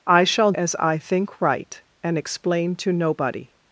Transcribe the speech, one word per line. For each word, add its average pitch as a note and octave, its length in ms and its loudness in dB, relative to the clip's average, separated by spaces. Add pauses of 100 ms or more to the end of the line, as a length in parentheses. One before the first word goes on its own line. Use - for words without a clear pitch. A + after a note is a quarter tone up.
"I F3+ 160 6
shall G#3 280 2
as F3 240 -2
I D#3+ 220 0
think F#3+ 420 -4
right, - 400 -2 (220)
and E3+ 140 -2
explain E3+ 600 -2
to F#3+ 160 -2
nobody. D#3+ 580 -2 (220)